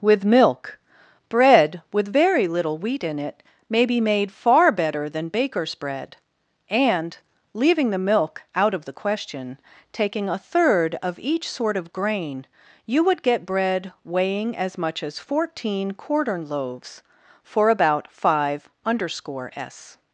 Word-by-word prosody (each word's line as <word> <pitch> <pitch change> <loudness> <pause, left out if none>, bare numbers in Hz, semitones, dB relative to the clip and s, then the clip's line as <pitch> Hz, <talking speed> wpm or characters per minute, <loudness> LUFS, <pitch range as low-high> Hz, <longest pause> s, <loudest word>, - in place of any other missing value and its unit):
With 210 -1 +4
milk, 240 +5 +4 0.5
bread 230 - +6
with 205 -1 0
very 315 - +4
little 165 -2 -2
wheat 235 - -4
in 150 -3 -4
it 145 - -9 0.2
may 230 +2 +3
be 245 -1 +1
made 205 -3 +1
far 305 - +6
better 150 -5 -2
than 160 +2 -6
baker's 215 - -2
bread; 140 -1 -8 0.5
and, 190 -8 +1 0.3
leaving 280 - +3
the 190 - -2
milk 190 -4 0
out 200 +2 +3
of 170 -5 -5
the 135 - -11
question, 140 -11 -6 0.3
taking 205 -2 -3
a 170 - -2
third 190 - +2
of 180 -1 -5
each 325 +7 -2
sort 215 -4 -2
of 170 -3 -6
grain, 185 -10 -4 0.4
you 290 +8 +2
would 370 -3 +2
get 240 -8 +1
bread 190 0 -1
weighing 195 +6 -2
as 185 0 -5
much 160 -1 -4
as 150 0 -7
fourteen 240 -11 -3
quartern 210 - -3
loaves, 130 -4 -8 0.4
for 215 0 +1
about 155 -10 +3
five 145 -2 -1 0.2
underscore 160 - -4
s. - - -13
195 Hz, 145 wpm, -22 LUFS, 160-230 Hz, 0.5 s, bread